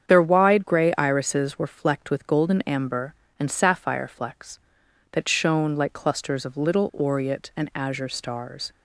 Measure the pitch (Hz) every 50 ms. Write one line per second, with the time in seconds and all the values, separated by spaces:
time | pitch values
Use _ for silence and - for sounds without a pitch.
0 | _ - 185 180 170 160 180 185 190 196 208 208 190 - 175 165 165 165 - -
1 | 147 139 139 139 135 - - 143 139 139 - - 160 - - - - 156 143 -
2 | _ - 143 139 - - 156 147 160 170 190 190 - - 143 135 135 127 127 123
3 | 127 147 - _ _ _ _ _ 143 143 - - 208 185 185 - - - 131 131
4 | 131 - - - 123 117 - _ - - - _ _ _ _ _ _ _ _ _
5 | _ _ - 160 - - - - - 165 160 156 156 151 147 147 143 143 _ -
6 | - 151 143 - - - 139 131 - 131 131 147 147 160 175 196 202 - - -
7 | 147 143 139 139 131 135 135 - - - _ 160 156 143 _ 151 135 135 135 131
8 | 135 131 - - - 127 120 120 120 127 135 147 - - _ _